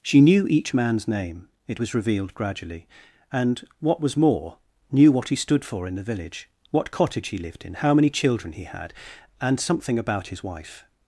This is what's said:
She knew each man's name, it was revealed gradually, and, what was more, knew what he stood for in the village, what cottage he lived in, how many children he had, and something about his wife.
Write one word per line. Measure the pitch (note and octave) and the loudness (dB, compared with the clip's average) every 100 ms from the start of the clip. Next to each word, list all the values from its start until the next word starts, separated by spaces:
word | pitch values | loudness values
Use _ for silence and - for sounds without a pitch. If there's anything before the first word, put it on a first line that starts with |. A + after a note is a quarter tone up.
She | - C#3+ | 6 8
knew | D3 G3 G3 | 8 8 4
each | D3+ - | 0 0
man's | C3 A#2+ A2+ A2 | -2 0 0 -2
name, | G#2 F2 E2+ - _ - | -4 -4 -10 -18 _ -10
it | A2+ | -6
was | A#2 | -4
revealed | A#2+ G#2+ G2+ F#2+ | -2 0 -2 -4
gradually, | - G2+ G2 E2+ E2 _ - - _ _ | -6 -6 -6 -12 -14 _ -20 -20 _ _
and, | C3 B2 A#2+ - _ | -2 -2 -2 -8 _
what | D3+ E3 | -4 -2
was | D3 C#3+ | -2 2
more, | D#3 F#2 D#2+ - _ _ _ | 2 2 -6 -16 _ _ _
knew | C3+ D3+ | 6 6
what | B2+ - | 6 -2
he | C3+ | -6
stood | - D3 | 0 -2
for | - G#2 F2+ | 0 -8 -6
in | F#2 | -6
the | |
village, | G2 G#2 E2+ - - _ _ | -6 -8 -8 -14 -18 _ _
what | D3+ - | -2 -2
cottage | - F3+ - - | -2 -2 -2 -6
he | G2 | -8
lived | E2 - | -10 -12
in, | - | -14
how | F#2 D3 | -2 2
many | D3 D3 | 4 4
children | - C3+ A2+ E2+ | 2 0 0 -4
he | D#2+ | -12
had, | E2+ F2+ E2+ - - - _ _ | -12 -12 -14 -16 -20 -20 _ _
and | C3 C3 | -2 -2
something | - E3+ - A#2 | 0 -2 0 -2
about | A2 G#2 - | -2 -4 -6
his | F#2 | -12
wife. | G2 E2 - - _ _ | -10 -12 -14 -20 _ _